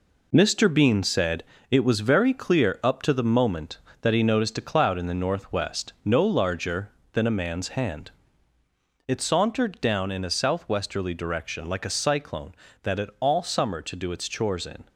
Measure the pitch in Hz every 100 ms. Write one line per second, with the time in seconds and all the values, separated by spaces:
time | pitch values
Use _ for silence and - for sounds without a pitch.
0 | _ _ _ 143 208 - 208 147 139 104
1 | 95 - 85 82 - - _ 135 120 107
2 | 107 160 254 262 - 175 104 87 123 -
3 | - 127 117 120 123 85 78 - - -
4 | 117 113 110 107 110 - - 160 127 90
5 | 87 90 90 101 - - 78 - - _
6 | 104 123 208 156 92 85 90 87 101 _
7 | _ - 117 104 85 85 - - 120 76
8 | - _ _ _ _ _ _ _ _ _
9 | - 127 - 160 214 220 233 - 117 104
10 | 95 95 92 - 131 170 - 104 - 101
11 | 92 85 85 82 - - 80 95 - -
12 | - 147 147 78 73 - - _ 104 95
13 | 101 _ 135 165 - - 131 82 - 87
14 | 90 87 - - 107 90 76 78 -